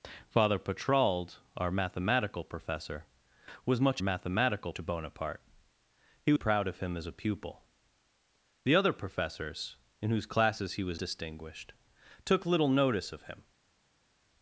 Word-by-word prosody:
Father 105 - +5
Patrauld, 95 -3 +1 0.2
our 90 -1 -1
mathematical 95 +1 0
professor, - - -7 0.6
was 125 0 +2
much 135 -7 +3
mathematical 95 +1 0
to - - -6
Bonaparte. 80 -3 -5 0.8
He 150 - +6
proud 105 -7 +2
of 90 - -7
him 90 -2 -4
as 85 - -7
a 85 - -7
pupil. 105 -3 -5 1.0
The - - +6
other - - +6
professors, - - -5 0.2
in 110 - -2
whose 110 -2 +1
classes 110 -4 +2
he 100 - -3
was 90 -2 -4
distinguished, 80 -1 -8 0.5
took 190 -1 +3
little 170 -4 +4
notice 130 -7 +3
of - - -12
him. - - -14
100 Hz, 130 wpm, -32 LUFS, 90-125 Hz, 1.0 s, He